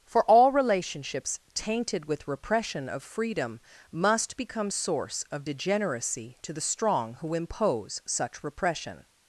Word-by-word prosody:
For 230 - +3
all 240 +6 +10
relationships 190 - 0
tainted 215 -5 -2
with 150 -1 -4
repression 150 - -2
of 140 +1 -7
freedom 220 - -4 0.3
must 210 +7 +2
become 220 -6 -4
source - - -1
of 145 -1 -7
degeneracy 135 - -2
to 165 - -8
the 155 - -8
strong 135 - +1
who 160 +4 -6
impose 165 0 -1
such - - -2
repression. - - -3
180 Hz, 130 wpm, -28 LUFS, 140-220 Hz, 0.3 s, all